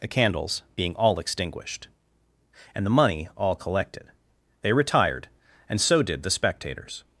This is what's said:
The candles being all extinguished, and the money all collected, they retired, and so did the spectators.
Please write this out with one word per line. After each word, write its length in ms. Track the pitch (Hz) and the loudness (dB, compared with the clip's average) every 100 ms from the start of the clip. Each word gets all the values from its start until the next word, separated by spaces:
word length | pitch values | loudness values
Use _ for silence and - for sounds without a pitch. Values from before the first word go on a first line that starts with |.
The 60 | 110 | -2
candles 560 | - 113 82 78 - _ | 2 2 2 -4 -6 _
being 200 | - 90 | -4 -4
all 240 | 87 113 87 | 2 2 2
extinguished, 680 | 78 - 87 - - - - _ _ _ _ _ _ - - | -4 -6 -6 -8 -12 -12 -14 _ _ _ _ _ _ -20 -10
and 120 | - | -4
the 40 | 101 | 2
money 400 | 127 131 80 82 - | 4 4 2 -8 -2
all 180 | 98 | -2
collected, 500 | 87 - 95 - - - _ _ _ _ _ | -2 -2 -2 -2 -10 -18 _ _ _ _ _
they 100 | 107 | 0
retired, 540 | 123 139 147 87 64 - _ _ _ _ | 2 4 2 2 -2 -12 _ _ _ _
and 100 | 107 | -2
so 220 | - 165 | 4 4
did 220 | 101 71 | 2 -2
the 80 | 87 | -4
spectators. 720 | - 104 - 73 65 - - _ _ | 0 -2 -2 -10 -10 -12 -16 _ _